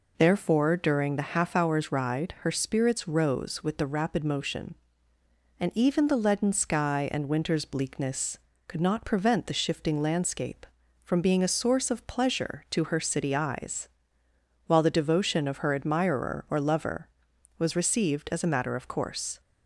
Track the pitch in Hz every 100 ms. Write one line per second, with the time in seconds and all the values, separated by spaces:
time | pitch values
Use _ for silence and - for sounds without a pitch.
0 | _ - 165 202 - 156 151 175 160 143
1 | 143 143 143 170 175 185 165 156 151 139
2 | 127 127 170 - 165 - - 220 233 233
3 | - 156 156 127 - - 151 151 143 151
4 | 160 170 151 143 - - - - _ _
5 | _ _ _ _ _ _ 180 214 254 294
6 | 294 269 208 202 202 196 - 156 147 143
7 | 143 147 139 156 160 160 - 135 135 -
8 | 135 135 - - _ _ - - 180 220
9 | - 202 214 214 - 214 - 160 170 151
10 | 151 170 175 - - - - _ _ _
11 | - 175 185 185 185 - 233 262 - 226
12 | - - 254 247 - 139 _ - 156 165
13 | - 147 143 139 151 - - - - _
14 | _ _ _ _ _ _ - 165 160 170
15 | 147 165 208 170 139 139 151 139 151 156
16 | 185 127 - - - 151 143 156 - 82
17 | - _ _ _ _ _ 165 180 170 240
18 | 185 143 - 170 175 139 123 123 - -
19 | 123 - - - _ _